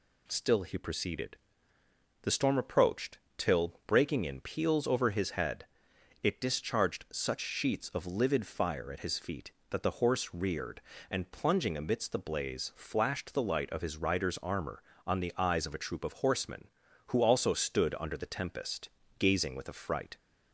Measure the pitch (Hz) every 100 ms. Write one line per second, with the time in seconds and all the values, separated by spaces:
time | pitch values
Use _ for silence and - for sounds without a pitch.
0 | _ _ - - - 101 90 92 - 85
1 | 90 76 58 - _ _ _ _ _ _
2 | _ _ - - 139 139 - - 92 -
3 | - - _ - - 87 85 - - 110
4 | 147 139 78 67 - - 160 156 135 123
5 | 120 101 95 - 78 58 - _ _ _
6 | _ _ 104 - 127 - - 117 92 -
7 | - - - 120 - - 139 104 - 90
8 | 87 95 131 135 104 - 90 69 60 69
9 | 82 - - 80 - _ _ 98 98 -
10 | 120 127 - 87 95 78 62 - - -
11 | - 95 90 - 147 190 120 76 78 113
12 | - - - 78 69 65 - - - 110
13 | 117 139 - - 110 80 71 80 85 78
14 | 80 90 92 - 87 98 71 - _ -
15 | - 92 87 - 92 85 76 71 - 82
16 | 80 - 135 127 - - - _ _ -
17 | - 127 113 127 110 85 - - 80 -
18 | 80 80 78 - 90 - - - - _
19 | _ _ 95 95 73 65 - - - 80
20 | 50 - _ _ _